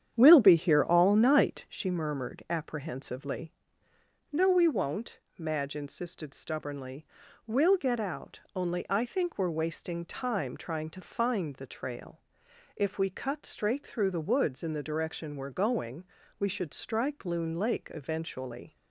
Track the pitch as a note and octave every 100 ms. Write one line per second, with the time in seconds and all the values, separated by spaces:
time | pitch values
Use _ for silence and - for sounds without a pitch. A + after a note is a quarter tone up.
0 | _ - C4 D#4+ G3+ E3 - D3 - E3+
1 | F#3 G#3 A#3+ C#4+ D3+ - - - F#3 F3
2 | D3+ C#3+ B2+ D#3 - E3+ - D3+ D3 C3
3 | - B2+ C#3 A#2+ D#3+ _ _ _ _ _
4 | _ _ _ D4 F#4+ F4+ E4+ A#3+ C#3 E3+
5 | A#3 - _ - D#3 D#3 C#3+ D3+ C#3+ -
6 | E3+ - D3 - - D#3 D3 C#3+ C3 C3+
7 | - - - - - A#3 E4 F#4+ C4 A#3+
8 | G3+ C#3 C3+ - _ F#3 F3+ F3 - G3+
9 | A#3+ F#4+ F4 - F#3 D#3+ E3 - - E3+
10 | E3+ - B3+ G#3+ C3 C#3 - D#3+ D#3+ F#3
11 | - - A#3+ A3+ D#3+ C3+ C3 - C3 A#2+
12 | - - _ _ _ - _ - G3+ -
13 | F#3+ F#3+ C4 D4+ - - G#3+ C#4 - -
14 | G3 F3 D#3 C4+ F3 C3 E3 D3+ C#3+ D#3
15 | D#3+ - D3+ D3 C3+ C3+ G#3+ A#3 A#2 C#3
16 | - _ _ _ G3 - E3 - - A3
17 | C#4 D4 F#3 E3+ E3 E3 A3 G#3 - -
18 | C#3+ D#3+ D#3+ - C3 B2 E3 _ _